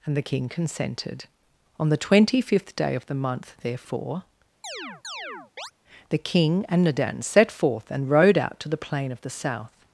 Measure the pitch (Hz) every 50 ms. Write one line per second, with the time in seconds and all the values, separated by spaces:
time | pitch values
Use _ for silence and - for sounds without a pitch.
0 | _ 156 143 147 139 - 139 131 127 123 - - 170 151 - - 139 - 123 -
1 | - - 123 127 - _ _ _ _ _ _ _ _ _ _ - 156 151 151 151
2 | - - 202 208 214 - - 262 233 - 208 185 - - - - 151 143 135 127
3 | - - 143 135 135 131 127 - - - - _ - 120 120 127 - - 127 117
4 | - 127 143 185 - _ _ _ _ _ _ _ - - 587 440 330 247 - -
5 | _ 784 - 831 719 554 440 - - _ _ - - - _ _ _ _ - -
6 | _ _ 160 151 _ - - 180 160 151 170 190 208 - 175 175 180 165 135 135
7 | 131 107 - 123 127 - - 202 226 226 - - - 143 113 107 - - - 139
8 | 135 131 147 151 170 202 196 160 127 - - _ - 151 156 156 - - 156 143
9 | 139 131 123 - - 127 - - - 147 120 113 110 113 _ _ _ _